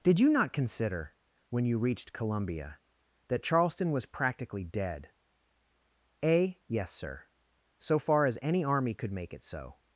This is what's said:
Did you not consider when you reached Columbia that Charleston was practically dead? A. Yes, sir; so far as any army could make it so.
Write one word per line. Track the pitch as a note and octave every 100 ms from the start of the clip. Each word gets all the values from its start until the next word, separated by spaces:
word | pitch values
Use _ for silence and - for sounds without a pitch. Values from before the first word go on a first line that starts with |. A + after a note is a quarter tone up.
Did | F3+ F3+
you | C4+
not | D4+ E3
consider | - B2 - A2 F2+ D2+ _ _ _ _
when | A#2+
you | A#2+ A#2
reached | B2 A#2 -
Columbia | - A2 G#2+ F#2+ D#2+ C#2+ D2 _ _ _ _ _
that | B2
Charleston | - E3 E3+ - F3
was | C#3 -
practically | - C3 - B2 G2+
dead? | E2+ G2+ F#2+ D2+ - _ _ _ _ _ _ _ _ _ _ _
A. | D#3+ E3 F#3+ F3+ _
Yes, | A2+ F2+
sir; | - D2 C2+ - _ _ _ _ _
so | - D#3
far | - D3+
as | C#3+ A2
any | D3 F3+
army | C#3+ C#3 B2
could | G#2+ G#2+
make | F#2+ F2
it | -
so. | - D#2 B1+ - _